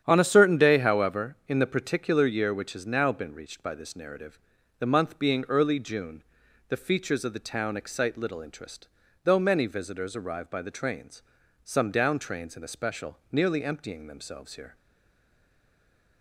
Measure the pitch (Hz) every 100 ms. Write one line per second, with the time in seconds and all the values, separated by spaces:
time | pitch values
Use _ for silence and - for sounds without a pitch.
0 | - 170 175 208 196 160 147 147 123 104
1 | 95 101 113 - - 135 131 135 - 175
2 | - 156 139 107 104 98 95 95 95 123
3 | 139 95 85 76 76 - 90 78 78 90
4 | 76 71 76 _ _ _ _ _ 120 147
5 | 160 - 143 131 131 139 151 147 113 110
6 | 85 78 _ _ _ _ _ 131 - 185
7 | - 135 120 107 - 117 107 101 - -
8 | 120 113 110 87 78 - - - - _
9 | _ _ 170 190 190 180 113 101 92 92
10 | 92 113 90 82 85 92 90 - 135 87
11 | - - _ _ _ _ - 139 110 113
12 | 131 151 - 90 82 - 80 - 113 -
13 | 78 - _ 143 185 156 139 151 110 82
14 | 76 71 - 71 67 - 69 _ _ _
15 | _ _ _ _ _ _ _ _ _ _
16 | _ _